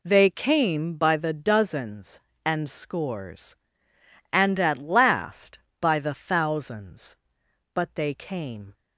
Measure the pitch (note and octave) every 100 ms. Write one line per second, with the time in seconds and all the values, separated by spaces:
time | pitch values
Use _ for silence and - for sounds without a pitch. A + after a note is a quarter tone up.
0 | F3 G3 G3 - - D#4 A3+ D#3 E3 D#3
1 | D#3+ D#3 D#3+ D#3 F3 G#3+ G#3+ D3 A#2 G#2
2 | - - _ _ D#3 D#3 D3 - - F3
3 | D3 G#2+ F#2+ D#2 - - _ _ _ _
4 | _ - _ F#3 G3 F#3+ E3+ D3 D3 G3+
5 | B3+ B2 E2+ - - - _ _ E3 D#3
6 | D3 C#3 - F3+ D#3 D#3 - A2 F#2+ G#2+
7 | - - _ _ _ _ _ - F3 -
8 | D3 C#3 - F#3 D3 A2 G2 _ _